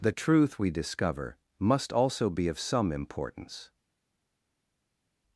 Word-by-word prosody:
The 110 - +3
truth 150 -3 +3
we 95 -2 +1
discover 80 - -4 0.2
must 135 +8 +2
also 120 -2 +2
be 85 -1 -2
of 80 - -5
some - - 0
importance. 70 0 -9
110 Hz, 110 wpm, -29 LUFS, 85-135 Hz, 0.2 s, The